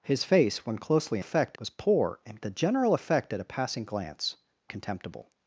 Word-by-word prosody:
His 135 -1 +1
face 135 - +4
when 110 -2 -4
closely 155 -8 +1
effect 95 - -1
was - - -7
poor - - +2
and 110 0 -16
the 105 - -5
general 220 - +3
effect 155 -8 0
at 100 - -4
a 100 - -10
passing 130 -3 -3
glance 100 -8 -4 0.3
contemptible. - - -10
120 Hz, 175 wpm, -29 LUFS, 105-155 Hz, 0.3 s, face